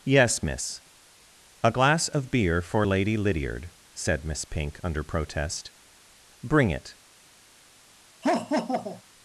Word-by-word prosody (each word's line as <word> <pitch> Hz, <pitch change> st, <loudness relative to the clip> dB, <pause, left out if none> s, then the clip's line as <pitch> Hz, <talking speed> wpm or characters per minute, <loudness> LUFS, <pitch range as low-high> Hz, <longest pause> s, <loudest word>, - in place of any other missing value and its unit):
"Yes, 135 Hz, -4 st, +6 dB
miss." -, -, -4 dB, 0.8 s
"A 115 Hz, -, +7 dB
glass 135 Hz, +7 st, +5 dB
of 135 Hz, -4 st, -3 dB
beer 90 Hz, -9 st, +2 dB
for 105 Hz, +4 st, +1 dB
Lady 100 Hz, +3 st, +2 dB
Lydiard," 85 Hz, -7 st, -2 dB, 0.2 s
said -, -, -1 dB
Miss 80 Hz, -2 st, -4 dB
Pink 75 Hz, -1 st, -7 dB
under 80 Hz, -4 st, -3 dB
protest. 80 Hz, +1 st, -5 dB, 0.7 s
"Bring -, -, +5 dB
it -, -, -6 dB
95 Hz, 105 wpm, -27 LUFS, 80-120 Hz, 0.8 s, A